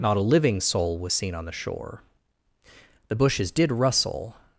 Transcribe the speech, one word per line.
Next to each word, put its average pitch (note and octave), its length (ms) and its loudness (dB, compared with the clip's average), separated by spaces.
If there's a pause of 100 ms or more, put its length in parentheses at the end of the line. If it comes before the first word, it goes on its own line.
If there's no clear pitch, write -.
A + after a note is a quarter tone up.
Not G#2 160 2
a G2 40 2
living A#2 400 2
soul E2+ 360 0
was F2 160 -6
seen F#2 240 -4
on E2 80 -8
the E2 80 -10
shore. - 520 -10 (1040)
The A2 80 -2
bushes A#2+ 340 2
did D#3+ 180 2
rustle. A#2 640 0 (240)